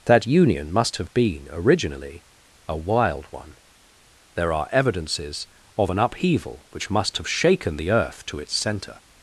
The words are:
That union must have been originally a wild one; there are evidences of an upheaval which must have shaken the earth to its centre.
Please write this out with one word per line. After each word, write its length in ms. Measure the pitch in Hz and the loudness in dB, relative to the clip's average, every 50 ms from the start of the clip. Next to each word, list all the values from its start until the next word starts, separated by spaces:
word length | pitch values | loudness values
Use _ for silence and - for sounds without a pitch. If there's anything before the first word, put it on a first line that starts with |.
| _ | _
That 200 | - 117 113 - | 6 6 6 6
union 460 | 113 143 180 175 131 85 69 73 76 | 4 4 6 6 6 4 0 -2 0
must 260 | 87 110 120 - - | 0 0 0 0 -2
have 160 | - 92 - _ | -6 -8 -2 _
been 340 | 123 120 107 80 73 69 69 | 2 2 2 0 -4 -12 -12
originally 720 | 73 85 87 117 175 170 - 82 69 67 71 69 69 - _ _ _ _ _ _ _ _ _ | -10 0 4 4 4 4 2 -6 -6 -8 -12 -14 -14 -16 _ _ _ _ _ _ _ _ _
a 80 | - 78 | -8 -6
wild 520 | 78 80 90 110 120 117 95 73 69 73 | -6 -2 0 2 2 2 2 0 -4 -8
one; 260 | - - 64 - 76 69 _ _ _ _ _ _ _ _ _ _ _ _ _ _ _ _ | -12 -14 -16 -14 -16 -20 _ _ _ _ _ _ _ _ _ _ _ _ _ _ _ _
there 180 | 87 85 85 | -2 0 0
are 160 | 80 78 71 - | 0 0 -2 0
evidences 760 | - 131 135 127 95 90 80 76 - - 73 73 71 - - - _ - _ _ _ | 0 2 2 2 0 0 -6 -6 -6 -6 -6 -10 -10 -12 -14 -16 _ -20 _ _ _
of 140 | - 101 90 | 0 0 2
an 100 | 90 101 | 2 2
upheaval 640 | 117 120 - - - 180 160 104 - 62 57 - - _ | 0 0 0 -2 0 0 0 0 -2 -6 -14 -14 -20 _
which 180 | - - - - | -12 -12 -6 -2
must 280 | 98 107 - - - | -2 -2 -2 -2 -6
have 100 | - 82 | -6 -6
shaken 480 | - - - - - 190 185 - 92 78 | -4 -4 2 4 2 2 2 0 -4 -4
the 160 | 73 80 87 | -2 0 2
earth 340 | 110 117 85 67 - - - | 2 2 2 0 -6 -14 -14
to 120 | - - 73 | -10 -10 -10
its 160 | 76 - - | -8 -6 -6
centre. 460 | - - 110 107 98 - - - - _ _ _ - | -4 -2 -2 -4 -4 -8 -12 -16 -20 _ _ _ -20